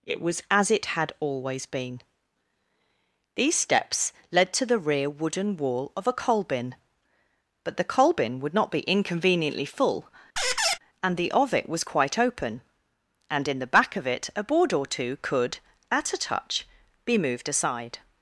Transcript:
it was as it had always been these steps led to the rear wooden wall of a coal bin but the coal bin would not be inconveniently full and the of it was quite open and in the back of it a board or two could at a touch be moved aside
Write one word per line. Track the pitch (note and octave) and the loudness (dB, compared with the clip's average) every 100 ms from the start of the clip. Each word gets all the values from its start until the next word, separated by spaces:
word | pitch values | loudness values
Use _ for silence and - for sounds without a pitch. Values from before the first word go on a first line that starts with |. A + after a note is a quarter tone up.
it | - - | -6 -4
was | E3+ E3+ - | -2 -4 2
as | G3+ G3 | 2 4
it | A3 - E3 | 0 0 -2
had | D#3 - | -2 -2
always | D3 C3+ C3 C3 | -4 -2 -4 -6
been | - C3+ B2+ B2 _ _ _ _ _ _ _ _ _ _ _ _ _ | -6 -6 -6 -10 _ _ _ _ _ _ _ _ _ _ _ _ _
these | - C4+ | 0 0
steps | - - C3 - - - - _ | 0 2 2 2 -4 -4 -6 _
led | F3 F#3 | 2 2
to | - | 0
the | A#3 A#3 | 0 0
rear | D3+ C#3+ C#3+ | 2 0 -2
wooden | D3 D#3+ F3+ G3+ F3+ | -2 -4 -2 -2 0
wall | C3+ B2 C#3 | 0 0 -4
of | - G#3+ | -2 -2
a | |
coal | B3+ - A3 | 0 2 0
bin | F3 C3 B2 - _ _ _ _ _ _ _ _ | 0 -4 -4 -10 _ _ _ _ _ _ _ _
but | - - | -8 -4
the | |
coal | F3 - C#4+ | 0 6 6
bin | E4+ A2+ B2+ | 6 -2 -2
would | D3 | -2
not | F#3 - | 0 0
be | D#3+ | -2
inconveniently | - G3 G3 E3+ F#3 F3 D#3 - C#3 | 0 0 0 2 2 2 0 -4 -8
full | - A#3+ F#2+ - - - - D5 A#5 F#5+ - _ _ | 0 0 0 -8 -20 -10 -4 -2 0 -2 -2 _ _
and | F#3+ F3 | -2 -2
the | F3 | 0
of | A3+ C4+ | 2 2
it | C#3+ - | 0 -2
was | E3 | -6
quite | - D#3 C#3 - | -2 0 2 2
open | B3 - A#2+ A#2 _ _ _ _ _ _ _ | 0 0 -6 -6 _ _ _ _ _ _ _
and | D3 C#3 | -2 -2
in | C3+ | -4
the | B2+ | 4
back | G3 A#3+ G3 | 4 4 -4
of | B2+ | -4
it | B2 - - | -4 -4 -8
a | |
board | G#3 D#4+ F4 | 0 2 2
or | E3 C#3 | 0 -2
two | - B2 C#3 | -4 -4 -4
could | - C#3 B2 - _ _ _ | -2 0 0 -4 _ _ _
at | C4 - | -2 -2
a | F#4+ | -6
touch | - - - - - _ _ _ - | -2 -4 -4 -8 -8 _ _ _ 0
be | A#3 | 2
moved | C#3+ B2 - | 2 -2 -4
aside | C#3 D#3 A#2+ A#2 - _ _ | -2 -2 -4 -10 -16 _ _